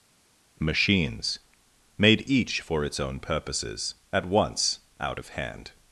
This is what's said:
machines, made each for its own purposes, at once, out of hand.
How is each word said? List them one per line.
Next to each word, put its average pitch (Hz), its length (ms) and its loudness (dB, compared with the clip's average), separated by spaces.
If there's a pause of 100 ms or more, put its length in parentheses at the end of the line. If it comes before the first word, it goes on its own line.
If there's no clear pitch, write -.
(600)
machines, 78 760 0 (600)
made 107 320 6
each 131 320 2
for 78 220 0
its 71 160 -4
own 67 200 -4
purposes, - 760 -4 (160)
at 95 140 0
once, 90 540 0 (200)
out 67 200 -4
of - 120 -12
hand. - 440 -10 (180)